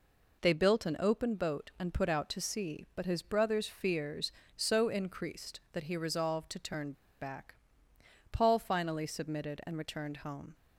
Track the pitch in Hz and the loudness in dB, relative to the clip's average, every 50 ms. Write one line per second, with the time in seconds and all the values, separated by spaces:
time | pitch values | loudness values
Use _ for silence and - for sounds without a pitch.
0 | _ _ _ _ - _ _ _ - 175 165 156 190 196 220 233 - 180 151 - | _ _ _ _ -20 _ _ _ 2 2 4 6 6 6 6 6 2 -2 -2 2
1 | - 202 226 - 247 240 220 180 185 165 147 143 - - _ - 185 175 - - | 2 2 2 2 0 -2 0 0 0 -2 -2 -2 -6 -12 _ -6 -6 -2 0 0
2 | 196 180 160 151 143 _ - 190 - - - 220 196 160 151 - - _ _ - | 2 2 2 0 0 _ -6 -6 -4 -4 -2 -4 -4 -4 -6 -8 -12 _ _ -6
3 | 180 185 180 160 - - 208 208 220 214 220 214 208 - - - - 190 175 156 | -2 -2 -2 -2 -2 0 2 2 2 4 2 -2 -2 -4 -8 -2 0 2 2 2
4 | 147 147 - - - - - - - - - - - - 226 220 226 233 - 202 | 0 -4 -4 -6 -6 -6 -8 -14 -20 -20 -8 -4 0 2 4 4 4 4 2 -2
5 | 190 180 - - 185 156 - - - - - - _ _ - 180 151 151 175 165 | -2 -4 -4 -6 -6 -6 -6 -10 -14 -14 -14 -16 _ _ -8 -8 -4 -4 -4 -2
6 | 160 160 - 170 160 160 160 160 156 - - 156 - - 160 151 147 143 135 _ | -2 -2 0 0 0 0 0 -2 -4 -6 -12 -10 -8 -6 -6 -4 -4 -6 -8 _
7 | _ _ _ _ 143 135 135 131 - - - _ _ _ _ _ _ _ _ _ | _ _ _ _ -8 -8 -8 -10 -12 -18 -20 _ _ _ _ _ _ _ _ _
8 | - - - - _ - - - 226 226 226 226 - - 190 180 170 165 160 156 | -20 -20 -20 -20 _ -8 2 4 6 6 6 6 4 0 0 2 2 0 -2 -2
9 | 156 151 - - 156 156 151 151 147 147 147 - - - 165 156 156 - - 156 | -2 -4 -4 -6 -4 -4 -4 -4 -2 -4 -6 -6 -6 -6 -6 -4 -6 -6 -6 -4
10 | 151 147 143 135 - 151 143 139 156 156 156 _ _ _ _ | -4 -4 -6 -6 -8 -8 -8 -8 -12 -14 -18 _ _ _ _